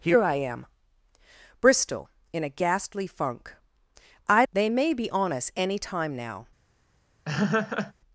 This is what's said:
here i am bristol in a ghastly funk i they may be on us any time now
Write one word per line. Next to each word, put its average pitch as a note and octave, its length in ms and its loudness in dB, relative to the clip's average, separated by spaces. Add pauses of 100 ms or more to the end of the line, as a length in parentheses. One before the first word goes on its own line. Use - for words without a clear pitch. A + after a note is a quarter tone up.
here A3 220 4
i E3+ 100 2
am B2 320 -4 (920)
bristol F#3 500 4 (240)
in E3 100 -2
a D3 60 -4
ghastly F#3 560 -2
funk C3+ 500 -6 (720)
i A3 220 6
they G#3 180 2
may C#4 240 2
be A#3 160 -4
on F#3 220 0
us B2+ 240 -6
any G3 240 -2
time D#3+ 360 -4
now A#2 300 -10 (1700)